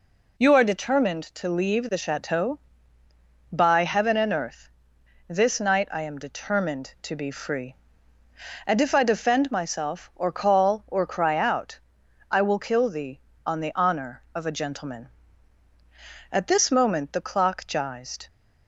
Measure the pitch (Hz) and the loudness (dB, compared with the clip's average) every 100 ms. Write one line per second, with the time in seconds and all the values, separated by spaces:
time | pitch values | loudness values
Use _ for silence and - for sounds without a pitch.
0 | _ _ _ _ 262 277 220 190 - 277 | _ _ _ _ 6 8 6 0 0 2
1 | 220 165 - - 180 175 196 214 240 180 | 2 -2 -8 -8 -2 0 0 0 -2 -6
2 | - 151 - 165 208 294 _ _ _ _ | -2 -4 -2 -2 0 -4 _ _ _ _
3 | _ _ _ _ _ 180 170 170 175 202 | _ _ _ _ _ 2 4 4 4 2
4 | 220 220 220 160 117 - - _ _ _ | 2 2 0 -2 -4 -10 -20 _ _ _
5 | _ _ - 175 240 - 202 190 202 160 | _ _ -8 0 0 2 0 0 0 -6
6 | 156 143 143 - - 202 175 139 135 _ | -6 -8 -12 -14 -2 0 0 -4 -10 _
7 | - 151 143 - - 139 127 - _ _ | -12 -8 -8 -10 -8 -8 -8 -18 _ _
8 | _ _ _ - - - - 214 285 294 | _ _ _ -20 -18 -10 -2 0 4 4
9 | 240 208 240 247 277 202 170 - 151 180 | 2 2 2 2 2 -2 -4 -4 -6 -6
10 | - - 180 - 202 190 190 214 - 190 | -14 -4 -4 0 4 6 4 0 -4 -4
11 | 175 - 165 156 233 151 - - _ _ | -2 0 0 2 0 -2 -6 -20 _ _
12 | _ _ _ 196 202 202 - 226 247 156 | _ _ _ 0 2 0 0 0 0 -2
13 | 139 135 _ _ - 160 156 - 180 160 | -8 -12 _ _ -6 -4 -4 0 0 0
14 | 127 - _ 170 160 151 151 139 143 117 | -6 -14 _ -8 -6 -6 -6 -6 -10 -12
15 | 131 _ _ _ _ _ _ _ _ - | -16 _ _ _ _ _ _ _ _ -20
16 | - - - 196 185 381 - 254 247 165 | -20 -20 -4 -4 2 2 4 2 2 0
17 | 143 - - 196 185 185 - 156 139 123 | -4 -6 -4 0 0 0 -6 -4 -4 -10
18 | 127 - - _ _ _ | -14 -16 -16 _ _ _